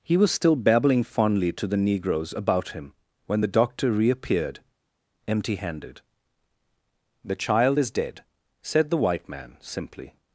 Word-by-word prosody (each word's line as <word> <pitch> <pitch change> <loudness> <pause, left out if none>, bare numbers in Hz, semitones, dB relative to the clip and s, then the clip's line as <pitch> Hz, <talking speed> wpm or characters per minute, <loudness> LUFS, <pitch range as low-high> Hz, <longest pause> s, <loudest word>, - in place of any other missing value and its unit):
He 170 +1 +2
was 205 0 +5
still 165 -2 +4
babbling 125 +1 +4
fondly 105 -6 +1
to 105 - -5
the 100 +1 -1
negroes 95 -5 -1
about 95 -3 -1
him 70 - -12 0.3
when 105 +2 0
the 105 - +2
doctor 115 +4 +1
reappeared, 115 +4 0 0.6
empty 105 0 -2
handed. 85 -6 -9 1.2
"The - - -4
child 125 +7 +2
is 135 -5 +1
dead," - - -5 0.4
said 155 -1 +1
the 165 - +1
white 85 - -1
man, 65 -3 -12
simply. - - -11
105 Hz, 145 wpm, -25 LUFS, 95-130 Hz, 1.2 s, was